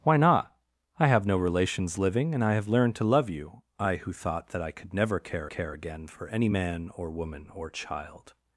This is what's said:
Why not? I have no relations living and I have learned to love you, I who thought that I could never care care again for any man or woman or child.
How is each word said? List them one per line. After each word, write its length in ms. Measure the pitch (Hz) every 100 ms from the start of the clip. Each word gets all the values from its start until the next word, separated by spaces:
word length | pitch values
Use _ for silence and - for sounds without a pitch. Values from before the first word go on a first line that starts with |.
Why 140 | 151 156
not? 380 | 160 135 - _ _ _ _ -
I 100 | 151
have 200 | 117 101
no 100 | 95
relations 600 | 90 87 92 - 90 87
living 340 | 95 110 156
and 100 | 143
I 120 | 110
have 120 | 107 104
learned 280 | 120 120
to 80 | 113
love 260 | 110 139 117
you, 320 | 78 76 - _ -
I 200 | 101 87
who 160 | -
thought 340 | - 90 82 -
that 140 | 90
I 100 | 80
could 240 | - 92
never 240 | 95 110 95
care 280 | - 87
care 280 | 73 - 80
again 360 | 76 80 80 78
for 200 | - 87
any 200 | 113 113
man 440 | 101 87 85 85
or 140 | - 85
woman 400 | 80 80 76 76
or 160 | 82 80
child. 640 | - - 76 76 80 - _ _